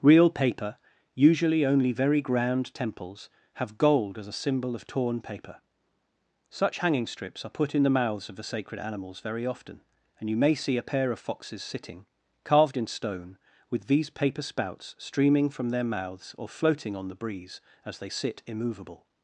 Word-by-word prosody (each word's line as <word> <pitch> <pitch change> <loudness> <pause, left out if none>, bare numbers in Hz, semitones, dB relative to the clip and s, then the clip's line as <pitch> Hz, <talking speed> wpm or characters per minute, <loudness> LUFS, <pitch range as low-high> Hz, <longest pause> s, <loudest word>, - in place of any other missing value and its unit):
Real 160 +4 +10
paper 120 -8 -1 0.4
usually 160 +2 +6
only 135 -2 +4
very 140 +4 +3
grand 125 0 0
temples 100 -6 -7 0.3
have 105 0 -6
gold 130 -10 +4
as 105 -1 -10
a 105 - -6
symbol 130 -4 -1
of 115 - -10
torn 120 -3 -1
paper! 105 -3 -12 0.9
Such - - 0
hanging 150 -10 +2
strips - - -9
are - - -9
put 150 -1 -2
in 140 - +5
the 140 - +5
mouths 115 -6 +1
of 100 - -14
the 110 - -10
sacred 110 -3 -7
animals 95 -3 -8
very 115 +2 -5
often, 125 - -7 0.4
and 110 - -6
you 110 - 0
may 150 +5 +5
see 130 -3 -1
a - - -6
pair 135 -3 +1
of - - -6
foxes - - -8
sitting, - - -10 0.4
carved 150 -2 +5
in 115 -3 -2
stone, 95 -4 -6 0.3
with 120 - -4
these 145 +2 +3
paper 145 0 -1
spouts 145 - -6
streaming 145 +1 +3
from 130 -4 -5
their 125 +1 0
mouths 95 -5 -5
or 110 - -9
floating 145 -3 0
on 95 0 -7
the 95 - -11
breeze 95 -4 -9 0.2
as - - -10
they - - -10
sit - - -4
immovable. 110 -4 -7
125 Hz, 180 wpm, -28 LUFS, 105-140 Hz, 0.9 s, Real